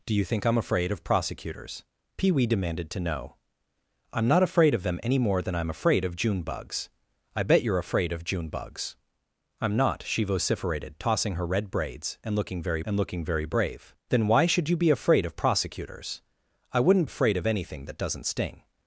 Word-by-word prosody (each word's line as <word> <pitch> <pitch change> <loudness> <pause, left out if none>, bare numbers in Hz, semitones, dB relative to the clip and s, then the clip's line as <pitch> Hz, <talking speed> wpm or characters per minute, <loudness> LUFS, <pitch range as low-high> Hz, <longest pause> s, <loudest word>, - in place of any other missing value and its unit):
"Do 110 - 0
you 100 -1 +2
think 110 -2 -2
I'm 115 0 +4
afraid 90 -5 0
of 105 - -4
prosecutors?" - - -3 0.3
Pee 190 - +3
wee 135 -8 +3
demanded 85 -7 -1
to 95 - -5
know. 85 -3 -4 0.8
"I'm 115 -1 0
not 180 - +6
afraid 170 -4 +5
of 115 - +1
them 90 -2 -2
any 130 +3 +2
more 100 -7 +1
than 95 - -3
I'm 85 -1 -2
afraid 80 +3 +2
of 90 -2 -3
June 95 0 0
bugs; 80 - -6 0.5
I - - 0
bet - - +6
you're - - 0
afraid 85 - 0
of 85 -1 -5
June 85 -2 -3
bugs." - - -7 0.7
"I'm 110 -1 0
not," 135 - +2
she 110 - 0
vociferated, 95 -5 -1
tossing 110 -1 +1
her 85 +1 -2
red 95 +4 -1
braids - - -4
and 110 -2 -3
looking 95 -4 -3
very 80 -3 -1
and 100 -1 -2
looking 90 -5 -2
very 80 -1 -1
brave. 80 - -2
"Then 110 -4 +2
why 115 +9 +7
should 170 -2 +2
you 175 - +3
be 170 -1 +3
afraid 140 -6 +4
of - - -7
prosecutors? - - -2 0.5
I 125 - +2
wouldn't 175 +1 +5
afraid 110 -7 +1
of 90 - -2
anything 90 -10 -2
that - - -11
doesn't - - -4
sting." - - -3
100 Hz, 200 wpm, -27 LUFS, 85-115 Hz, 0.8 s, why